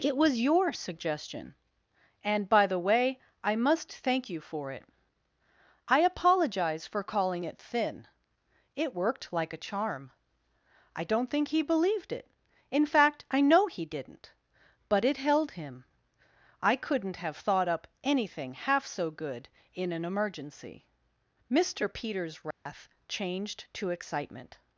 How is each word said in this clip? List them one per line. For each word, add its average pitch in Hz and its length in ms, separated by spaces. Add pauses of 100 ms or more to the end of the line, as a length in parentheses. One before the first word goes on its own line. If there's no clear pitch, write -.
"It 269 160
was 277 240
your 330 320
suggestion; - 800 (680)
and, 208 260
by 208 160
the 185 140
way, 240 400 (240)
I 208 120
must 277 380
thank 254 380
you 160 100
for 143 300
it. 123 120 (1040)
I 269 120
apologize 330 880
for 202 160
calling 185 420
it - 180
thin. 160 460 (680)
It 277 180
worked 190 380
like 165 200
a 160 40
charm. 175 560 (840)
I 165 80
don't 226 260
think 294 200
he 311 140
believed 330 500
it - 180 (400)
in 294 140
fact, 294 460
I 277 100
know 330 260
he 180 180
didn't; - 460 (560)
but 202 160
it 269 140
held 294 360
him. 131 300 (800)
I 226 140
couldn't 190 400
have 160 180
thought 190 320
up 170 220 (120)
anything 196 520
half 269 340
so 165 240
good 143 380 (240)
in 180 180
an 165 140
emergency." 170 800 (640)
Mister 349 400
Peters' 185 560
wrath - 420 (220)
changed 190 640
to 190 160
excitement. 147 680 (200)